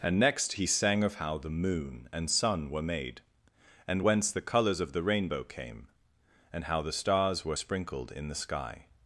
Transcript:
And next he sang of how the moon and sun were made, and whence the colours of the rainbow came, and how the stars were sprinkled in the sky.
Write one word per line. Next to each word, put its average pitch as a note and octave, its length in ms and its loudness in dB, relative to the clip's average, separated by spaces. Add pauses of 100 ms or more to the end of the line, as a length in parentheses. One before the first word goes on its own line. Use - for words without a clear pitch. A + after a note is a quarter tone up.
And F2+ 160 4
next C#3 340 4
he F#2+ 120 0
sang G#2 380 2
of G2+ 120 0
how D#2 220 -4
the D2 120 -6
moon D#2 600 -2
and E2 180 -2
sun E2 420 0
were D2+ 100 -2
made, D#2 400 -4 (680)
and F#2 140 0
whence G#2 320 4
the F2+ 100 -2
colours G#2 380 2
of D2+ 140 -2
the E2+ 100 2
rainbow F2+ 400 2
came, A#1+ 440 -12 (680)
and E2 120 -4
how D#2+ 160 0
the D#2 120 -2
stars F#2+ 500 2
were D#2 140 -2
sprinkled D2+ 560 -4
in D2 180 -6
the D2 60 -6
sky. C2 520 -6 (180)